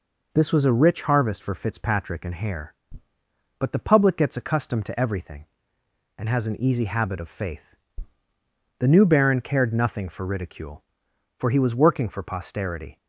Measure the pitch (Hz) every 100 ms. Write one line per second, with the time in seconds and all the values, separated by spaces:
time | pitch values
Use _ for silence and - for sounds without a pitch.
0 | _ _ _ 151 156 156 139 117 160 -
1 | - 143 120 95 - 92 113 - - 104
2 | - 85 90 87 107 82 73 _ _ -
3 | _ _ _ _ _ _ 135 - - 214
4 | 196 - 147 - - 151 - 113 101 -
5 | 123 95 - 76 76 _ _ _ _ _
6 | _ - 110 123 107 107 131 120 107 113
7 | 104 90 82 - 98 71 _ _ _ -
8 | - _ _ _ _ _ _ _ 127 170
9 | 202 147 135 131 - 143 120 113 120 -
10 | 92 - 95 95 90 - 76 76 _ _
11 | _ _ _ _ 123 135 127 117 160 -
12 | 113 - - 90 - 104 95 82 76 -